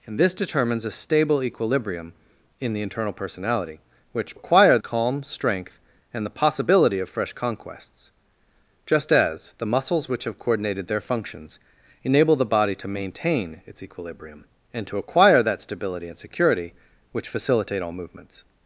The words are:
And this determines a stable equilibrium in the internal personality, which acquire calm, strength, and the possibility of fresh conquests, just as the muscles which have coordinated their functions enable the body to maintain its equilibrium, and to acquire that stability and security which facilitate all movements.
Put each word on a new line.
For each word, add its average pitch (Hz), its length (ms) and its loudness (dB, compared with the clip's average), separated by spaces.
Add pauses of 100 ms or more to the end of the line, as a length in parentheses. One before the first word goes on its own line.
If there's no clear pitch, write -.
And 110 140 -6
this 180 140 4
determines 120 500 -2
a 110 80 -6
stable 151 520 0
equilibrium 110 680 -4 (460)
in 117 140 -4
the 107 80 -4
internal 104 320 -4
personality, 92 680 -4 (320)
which - 260 -6
acquire 170 460 6
calm, 120 460 -2
strength, - 560 -4 (340)
and 107 120 -4
the - 120 -10
possibility 139 640 2
of 92 100 -4
fresh - 240 -6
conquests, - 800 -10 (760)
just 151 260 2
as 90 460 2
the 117 80 -4
muscles 135 440 0
which 123 140 -4
have 110 160 -8
coordinated 104 480 0
their 107 140 0
functions 101 580 -6 (440)
enable 151 320 6
the 127 100 2
body 107 300 2
to - 120 -10
maintain 98 760 -4
its - 180 -16
equilibrium, 80 600 -14 (280)
and 113 140 -6
to 101 100 -4
acquire 165 460 6
that 107 180 0
stability 90 460 -6
and 82 100 -12
security 92 560 0 (380)
which - 180 -6
facilitate 104 520 0
all 85 100 -6
movements. 85 520 -14 (220)